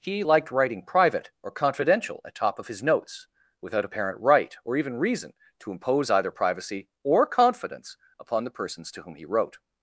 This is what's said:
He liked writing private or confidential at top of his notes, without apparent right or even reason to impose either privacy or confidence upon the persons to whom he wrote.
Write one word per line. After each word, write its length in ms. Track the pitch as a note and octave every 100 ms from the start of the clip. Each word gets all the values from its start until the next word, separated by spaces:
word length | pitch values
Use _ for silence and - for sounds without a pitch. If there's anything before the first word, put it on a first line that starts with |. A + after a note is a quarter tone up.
He 220 | - G3+
liked 320 | E3+ D#3 D3+
writing 320 | B2+ C3 G2+
private 460 | - F#3 F3 F#2+ - _
or 80 | G2
confidential 720 | - C#3+ C3+ C#3+ G#3 - -
at 100 | -
top 240 | - G#2+ G2
of 100 | G2+
his 140 | G2+
notes, 440 | C#3 C#3 - - - _ _ _
without 240 | F#2 G#2+
apparent 360 | G2 A2 G2 F2+
right 360 | A#2 C#3+ - -
or 140 | - C3+
even 200 | C#3 A#2+
reason 360 | G3+ A#3 D#2+ _ _ _
to 140 | -
impose 360 | F#2 - C#3 C3+
either 220 | G2 F#2
privacy 560 | - F#2 F#2 - G2 - _
or 240 | C#3 F3 D4
confidence 720 | - B3 A#3+ - - - - _ _
upon 280 | - A2+
the 60 | B2
persons 420 | - F#2+ - D#2+
to 100 | F#2
whom 140 | E2 D2+
he 80 |
wrote. 340 | D#2 A2 F2 - _ _